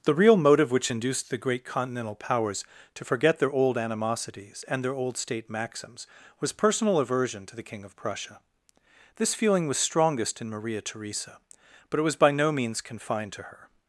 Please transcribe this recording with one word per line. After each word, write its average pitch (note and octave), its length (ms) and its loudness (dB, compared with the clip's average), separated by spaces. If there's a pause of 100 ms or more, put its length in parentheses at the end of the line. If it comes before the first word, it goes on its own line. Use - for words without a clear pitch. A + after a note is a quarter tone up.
The D3+ 120 2
real G#3+ 200 8
motive D3 360 6
which B2+ 200 0
induced B2 400 -4
the C3 80 -4
great B2+ 280 -4
Continental B2 500 -6
powers A2 480 -2 (320)
to - 80 -14
forget D3+ 360 2
their C3+ 120 2
old C3 260 2
animosities A2 880 -4
and C3 180 -4
their C3 100 -2
old B2+ 240 -4
state A2+ 320 -6
maxims A2+ 580 -10 (320)
was D3 140 -4
personal G#3 460 2
aversion A#2+ 480 -2
to - 80 -20
the A2+ 80 -10
King G2+ 200 -14
of G2 140 -20
Prussia. G2+ 420 -8 (760)
This - 180 -2
feeling F#3+ 320 2
was C3 100 -2
strongest D#3+ 640 0
in A#2 100 -8
Maria A2 300 -6
Theresa; - 600 -10 (500)
but D3 100 0
it D#3 40 0
was D#3+ 120 0
by D3 160 6
no D3 180 2
means B2 300 -2
confined G#2+ 540 -8
to F#2+ 100 -14
her. - 240 -20 (220)